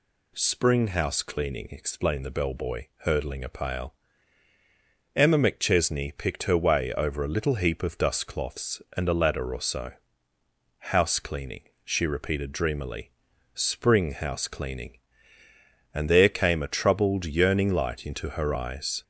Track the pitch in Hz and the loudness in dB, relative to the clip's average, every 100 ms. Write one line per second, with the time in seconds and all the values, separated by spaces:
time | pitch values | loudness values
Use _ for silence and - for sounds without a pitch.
0 | _ _ _ - - - 123 123 113 90 | _ _ _ -6 -6 2 2 4 2 0
1 | 76 - - - 71 60 50 - - - | 0 -2 -6 -4 -4 -6 -10 -8 -10 -2
2 | 85 73 67 65 69 64 64 58 - _ | -2 0 -4 -4 -4 -4 -6 -6 -10 _
3 | - 76 71 67 64 - 67 64 65 _ | 0 0 0 -8 -10 -6 -6 -4 -8 _
4 | _ _ _ _ _ _ _ _ _ _ | _ _ _ _ _ _ _ _ _ _
5 | _ - 151 156 117 - - 90 - 73 | _ 2 4 6 4 2 2 4 4 -2
6 | 71 - 95 - - 87 85 73 64 - | -6 -4 -4 -2 0 2 4 4 2 -2
7 | 76 71 71 101 143 117 90 80 87 - | -2 -2 -2 0 0 2 0 0 -4 0
8 | 76 - - - 64 - - - - - | -2 -2 -6 -6 -6 -8 -10 -12 -8 -2
9 | 90 85 80 76 64 60 - 69 62 - | 0 2 2 0 -6 -6 -6 -6 -10 -14
10 | _ _ _ _ _ _ _ _ - 92 | _ _ _ _ _ _ _ _ 0 2
11 | 85 - - 71 67 50 _ _ - - | 2 -2 -4 -8 -6 -12 _ _ -6 -2
12 | 82 71 - 76 71 69 82 73 65 57 | 0 -2 -2 -4 -4 -2 0 0 -6 -8
13 | - _ _ _ _ - - - 120 110 | -12 _ _ _ _ -6 -6 2 6 6
14 | 82 67 73 65 - - 69 64 60 - | 4 -4 -6 -4 -8 -6 -6 -6 -10 -14
15 | _ _ _ - - _ _ _ _ 76 | _ _ _ -20 -20 _ _ _ _ -4
16 | 78 87 101 - 90 82 71 - 101 95 | 6 8 6 4 2 2 -2 0 2 4
17 | 101 98 87 78 92 98 98 90 64 60 | 2 0 -2 2 4 4 2 0 -2 -6
18 | - - 73 - 76 69 62 67 - - | -10 -8 -6 -4 -2 -2 -6 -8 -8 -8